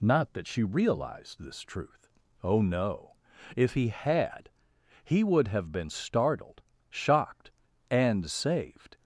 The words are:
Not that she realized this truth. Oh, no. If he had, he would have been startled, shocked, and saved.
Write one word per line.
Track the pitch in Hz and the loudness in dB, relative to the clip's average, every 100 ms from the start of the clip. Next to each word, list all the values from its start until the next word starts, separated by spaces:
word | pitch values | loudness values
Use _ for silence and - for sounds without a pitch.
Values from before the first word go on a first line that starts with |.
Not | 104 147 147 | 4 2 0
that | 95 85 | -8 -6
she | - | -2
realized | 107 123 226 82 62 - - - | 0 2 0 0 -4 -10 -16 -14
this | 69 - | -14 -14
truth. | - 92 - _ _ _ _ _ | -12 -10 -10 _ _ _ _ _
Oh, | 90 110 | 2 4
no. | 98 87 98 78 - _ _ - - | 4 2 -2 -4 -12 _ _ -20 -10
If | - 127 | 0 0
he | 139 120 | 2 -2
had, | - 143 165 117 - - _ _ _ _ - | -2 0 0 0 -6 -18 _ _ _ _ -20
he | - 180 | 0 2
would | 214 170 110 | 4 4 4
have | 104 82 | 0 -2
been | 87 80 | -6 -6
startled, | - - 117 135 147 - - _ _ _ | -10 -2 2 2 0 -8 -20 _ _ _
shocked, | - - 151 - - - _ _ _ _ | -6 2 2 2 -10 -20 _ _ _ _
and | 123 127 104 80 | 2 2 0 -2
saved. | - 139 170 69 - - - | -4 -2 -2 -4 -14 -20 -20